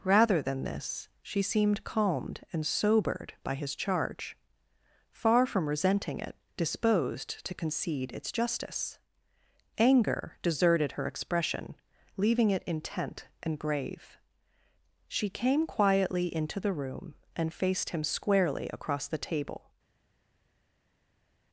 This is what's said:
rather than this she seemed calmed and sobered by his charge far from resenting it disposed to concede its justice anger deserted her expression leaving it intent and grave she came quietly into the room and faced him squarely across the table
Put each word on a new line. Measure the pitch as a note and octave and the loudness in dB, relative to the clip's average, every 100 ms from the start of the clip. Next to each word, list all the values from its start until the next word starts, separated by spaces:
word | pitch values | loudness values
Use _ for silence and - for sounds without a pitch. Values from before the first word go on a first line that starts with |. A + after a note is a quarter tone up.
rather | F#3 G3+ A3+ F3 | 6 6 6 4
than | C#3 C3+ | 2 -2
this | C3+ C#3+ - - - _ | -2 -4 -6 -10 -12 _
she | - G3+ | -4 -2
seemed | G3 G#3+ G#3 G#3 | 0 2 2 2
calmed | - A3 G#3 C#3+ - - - | -2 0 0 0 -4 -8 -6
and | D#3+ | -4
sobered | D#3 - G#3 A3 - - - - | -2 0 4 4 4 -4 -8 -8
by | - | -6
his | C3+ C#3 | -4 -4
charge | - - F3+ C3+ - - - _ _ _ _ _ _ _ | -4 -2 0 0 -4 -12 -14 _ _ _ _ _ _ _
far | - A3+ A#3+ | -2 4 4
from | B3 G3+ D3+ | 4 2 0
resenting | D3 F#3 G3+ - C3+ | 2 2 2 0 -4
it | - - _ - | -6 -10 _ -4
disposed | E3 - A3+ G3+ C3 B2+ - - | -4 0 2 4 2 -4 -8 -10
to | - | -10
concede | F3+ D#3 - - D3 C3 | -4 -4 -4 -4 -2 -4
its | - - | -6 -6
justice | - A#3+ - - - - - _ _ _ _ _ _ _ - | -2 -2 -2 -6 -6 -8 -10 _ _ _ _ _ _ _ 2
anger | C4 C4+ G#3 - - - | 6 6 4 -2 -6 -4
deserted | E3+ D#3 F3 E3+ C#3+ | -2 2 4 4 2
her | - | -2
expression | C3+ - - E3+ E3 - - - _ _ _ - | -4 -6 -2 -2 0 -4 -6 -14 _ _ _ 0
leaving | G#3+ A#3 A3 | 2 4 2
it | G3 | 2
intent | - D#3 - - C#3+ - - _ | -2 -6 -4 -6 -6 -6 -18 _
and | - D3+ | -4 -2
grave | D3+ D3 C3 - - - _ _ _ _ _ _ _ _ _ | -2 -2 -4 -8 -14 -20 _ _ _ _ _ _ _ _ _
she | - G3+ | -4 -4
came | - B3 C#4+ D#4+ | 0 2 2 0
quietly | - G3+ G3 G3 F3+ F3 | 2 4 4 2 0 0
into | D#3+ D#3 G3 | 0 -2 -2
the | G3+ | -2
room | E3 C3+ C3 - - _ - | -2 -4 -6 -12 -16 _ -4
and | E3 | -4
faced | - F#3 F#3 - | 0 -2 -2 -4
him | D#3+ D#3 | -4 -4
squarely | - - G3 F3 A#2 B2 | -4 2 4 4 0 -6
across | - - C#3+ - | -8 -4 -4 -4
the | D3+ | -6
table | - D#3 C#3+ - _ _ _ _ _ _ _ _ _ _ _ _ _ _ _ _ _ _ _ | -2 -4 -4 -8 _ _ _ _ _ _ _ _ _ _ _ _ _ _ _ _ _ _ _